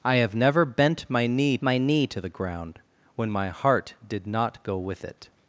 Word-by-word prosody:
I 130 +1 +3
have 115 -4 +3
never 140 +9 +4
bent 145 +5 +2
my 120 -2 +2
knee 130 +2 +2
my 130 -2 +2
knee 140 +1 +3
to - - -8
the 95 -1 -8
ground 85 -2 -8 0.4
when 115 -2 -3
my 100 -2 -2
heart 130 +9 +1
did 105 -2 -7
not 110 +2 -3
go 100 -3 -4
with 95 0 -7
it. - - -14
120 Hz, 210 wpm, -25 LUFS, 100-135 Hz, 0.4 s, never